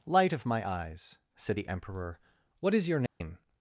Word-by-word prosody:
Light 185 +1 +7
of 155 - -3
my 115 -2 +1
eyes, 85 -3 -5 0.2
said 105 - -1
the 105 - -3
emperor, 90 -2 -6 0.4
what 195 +5 +4
is 205 -6 +5
your 165 -3 +3
name? 90 -9 -4
105 Hz, 185 wpm, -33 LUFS, -, 0.4 s, Light